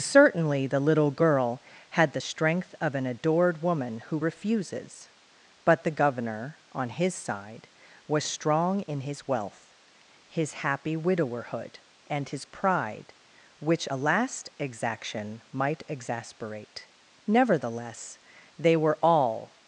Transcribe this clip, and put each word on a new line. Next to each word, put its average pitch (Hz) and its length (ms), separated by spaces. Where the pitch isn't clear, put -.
Certainly 165 640
the 139 120
little 151 320
girl 131 500
had 160 220
the 131 80
strength 165 600
of 147 160
an 131 100
adored 160 560
woman 135 460
who 156 120
refuses, 160 920
but 165 200
the 170 60
governor, 127 680
on 127 180
his 170 240
side, 104 540
was 151 160
strong 175 600
in 147 180
his 143 260
wealth, 110 480
his 156 260
happy 156 420
widowerhood, 131 840
and 143 220
his 139 160
pride 143 680
which 156 300
a - 80
last 160 540
exaction 113 920
might 139 360
exasperate. 113 1000
Nevertheless, 123 880
they 165 180
were 156 280
all 127 500